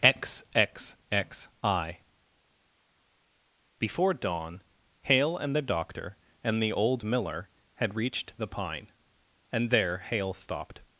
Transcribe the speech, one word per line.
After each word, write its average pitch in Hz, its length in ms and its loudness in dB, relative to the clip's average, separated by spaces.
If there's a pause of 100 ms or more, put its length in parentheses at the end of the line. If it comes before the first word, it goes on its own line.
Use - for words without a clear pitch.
X - 400 4 (120)
X - 420 2 (140)
X - 360 -2 (160)
I 87 360 0 (1800)
Before 175 380 0
dawn 85 480 -4 (380)
Hale 139 340 4
and 143 200 -4
the 147 60 2
doctor 92 540 -4 (280)
and 113 180 2
the 110 100 2
old 113 320 2
miller 107 460 -2 (280)
had 104 200 -2
reached - 420 -4
the 110 100 -4
Pine, 80 440 -8 (600)
and 117 160 0
there 92 300 2
Hale 98 340 -2
stopped. - 480 -8 (180)